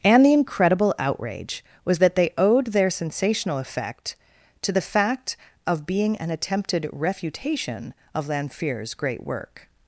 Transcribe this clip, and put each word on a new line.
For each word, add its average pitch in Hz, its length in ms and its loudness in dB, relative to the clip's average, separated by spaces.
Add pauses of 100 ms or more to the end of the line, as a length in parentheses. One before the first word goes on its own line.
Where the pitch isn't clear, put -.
And 240 220 8
the 285 80 8
incredible 196 640 4
outrage 113 640 -6 (220)
was 175 140 0
that 180 160 6
they 180 220 2
owed 233 300 4
their 196 220 2
sensational 175 680 -2
effect - 560 -8 (460)
to - 100 -4
the 180 100 2
fact 214 560 -2 (300)
of 156 200 -2
being 208 300 0
an 165 140 -6
attempted 170 640 -4
refutation 156 1000 -6 (220)
of 147 140 -4
Lanfear's 143 680 -6
great 127 300 -6
work. - 440 -10 (180)